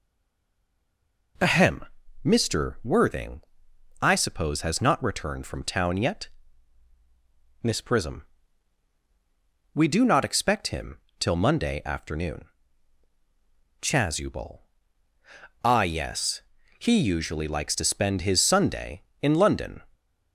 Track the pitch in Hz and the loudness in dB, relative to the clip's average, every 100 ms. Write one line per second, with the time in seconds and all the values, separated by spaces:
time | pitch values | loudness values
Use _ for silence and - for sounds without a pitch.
0 | _ _ _ _ _ _ _ _ _ _ | _ _ _ _ _ _ _ _ _ _
1 | _ _ _ - 185 156 151 73 - - | _ _ _ -2 2 4 4 2 -12 -18
2 | - - 143 233 - 80 67 - 113 208 | -20 -4 2 2 2 0 -2 -4 0 2
3 | 185 67 55 - _ - - - - - | 2 0 -8 -14 _ -20 -20 -20 -20 -2
4 | 143 190 - - 80 73 87 80 123 165 | 0 2 0 -2 -4 -2 -4 0 0 0
5 | 113 - 78 67 - 71 - 95 90 92 | -2 -4 -8 -8 -8 -8 -6 -2 0 0
6 | 131 214 - - - - _ - _ - | -2 -4 -14 -18 -20 -20 _ -20 _ -20
7 | _ _ _ _ _ _ 117 113 - 117 | _ _ _ _ _ _ -4 -4 0 0
8 | 78 64 - _ _ _ _ _ _ _ | 0 -10 -18 _ _ _ _ _ _ _
9 | _ _ _ _ _ _ _ 139 160 180 | _ _ _ _ _ _ _ 2 2 4
10 | 254 147 - - - 214 - 71 53 67 | 4 4 2 -2 0 -2 -4 -8 -8 -16
11 | _ _ - 87 113 156 76 71 - 69 | _ _ 0 4 4 2 -2 -4 -6 -8
12 | - 78 85 - - _ _ _ _ _ | -6 -6 -4 -6 -16 _ _ _ _ _
13 | _ _ _ _ _ _ _ _ - 147 | _ _ _ _ _ _ _ _ -2 0
14 | 92 76 69 64 - - _ _ _ _ | 0 -4 -8 -8 -12 -16 _ _ _ _
15 | _ _ _ - - _ 117 120 92 80 | _ _ _ -20 -20 _ 2 4 2 -2
16 | 65 55 - - _ _ _ _ - 233 | -6 -4 -6 -6 _ _ _ _ 2 4
17 | 120 82 78 78 76 76 73 - - - | 4 0 -2 -4 -4 -4 -4 -2 -2 0
18 | 101 95 85 92 - 190 151 58 58 71 | 0 0 2 2 4 4 2 -2 -10 -12
19 | _ _ 143 156 202 113 - - - _ | _ _ 0 4 4 2 -4 -10 -20 _
20 | _ _ _ | _ _ _